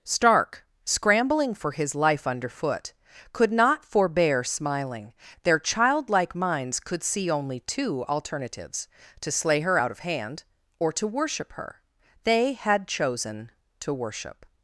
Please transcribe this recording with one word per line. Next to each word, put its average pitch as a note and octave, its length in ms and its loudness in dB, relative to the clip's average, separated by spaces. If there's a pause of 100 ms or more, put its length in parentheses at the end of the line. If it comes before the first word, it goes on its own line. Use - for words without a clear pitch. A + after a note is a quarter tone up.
Stark, - 600 2 (180)
scrambling B3+ 680 2
for D3+ 200 -4
his D3 200 -2
life D3+ 320 2
underfoot, B2+ 680 -4 (400)
could A3 180 4
not A#3 340 2
forbear E3 580 2
smiling. C3+ 720 -6 (300)
Their D#3+ 160 4
childlike A#3 760 2
minds D#3 460 -2
could - 240 -6
see F#3+ 260 -2
only C#3 300 -2
two E3+ 460 -4
alternatives C#3 800 -6 (320)
to - 120 -6
slay D3+ 280 2
her F3 180 2
out A#2+ 160 2
of - 80 -12
hand, D3+ 440 -6 (340)
or D#3+ 160 0
to - 120 -4
worship C#4 480 -6
her. - 280 -14 (420)
They A#3 300 2
had G#3 340 0
chosen A#2 640 -4 (280)
to D3 120 -6
worship. - 540 -8 (180)